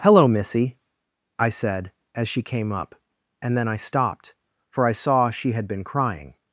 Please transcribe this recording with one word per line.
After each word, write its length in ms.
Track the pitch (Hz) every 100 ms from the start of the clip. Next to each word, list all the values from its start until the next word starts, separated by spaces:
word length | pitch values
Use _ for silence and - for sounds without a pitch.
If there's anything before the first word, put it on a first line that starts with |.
"Hello, 240 | 202 208 135
missy," 500 | 110 104 117 123 - _ _ _ _ _ -
I 120 | 117
said, 420 | - 110 95 92 _ _
as 140 | - 113
she 120 | -
came 300 | - 120 107
up, 240 | 98 78 - _ _ _ _
and 160 | 123 123
then 100 | 113
I 80 |
stopped, 580 | 107 - 135 120 - - _ _ _ _
for 180 | - 120
I 60 |
saw 360 | 110 143 131 120
she 220 | - 131
had 160 | 113 101
been 160 | 98
crying. 520 | 92 143 127 82 69 _ _